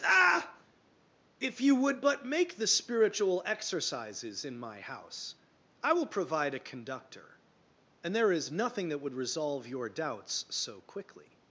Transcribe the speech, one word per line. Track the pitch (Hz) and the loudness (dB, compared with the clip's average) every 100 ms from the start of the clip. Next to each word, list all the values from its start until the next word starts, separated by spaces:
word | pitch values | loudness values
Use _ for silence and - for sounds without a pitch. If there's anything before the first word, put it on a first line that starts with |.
"Ah! | - 381 359 349 - - _ _ _ _ _ _ _ _ | 6 6 6 4 0 -16 _ _ _ _ _ _ _ _
if | 254 220 | -6 4
you | 269 | 6
would | 262 277 254 | 6 4 4
but | 277 277 | 2 2
make | 240 311 349 | -2 0 0
the | - 220 | 0 0
Spiritual | - - 233 214 208 196 180 | 0 0 4 4 4 2 2
Exercises | 185 214 - 170 - 131 110 101 117 101 | -2 -4 -2 -2 -2 -4 -8 -10 -8 -8
in | 143 120 | -8 -8
my | 120 104 | -10 -10
house; | 95 120 85 - - - _ _ _ _ | -12 -12 -12 -12 -12 -14 _ _ _ _
I | 277 | 2
will | 349 | 2
provide | 262 202 151 156 143 | 2 -2 0 0 0
a | 135 | -2
conductor; | - 131 117 131 - 98 76 - _ _ _ _ _ _ | -8 -12 -10 -12 -12 -20 -20 -20 _ _ _ _ _ _
and | 170 | -4
there | 214 220 | 2 4
is | 170 131 | 2 0
nothing | 160 240 247 175 | -2 -2 -2 -2
that | 147 | -2
would | 147 | -4
resolve | 127 123 - 151 143 117 | -4 -4 -2 -2 -2 -4
your | 127 117 | -6 -6
doubts | - 156 110 - - - | -4 -6 -6 -6 -8 -4
so | - - 101 | -6 -6 -8
quickly." | - 165 - 85 76 _ _ | -12 -12 -12 -20 -20 _ _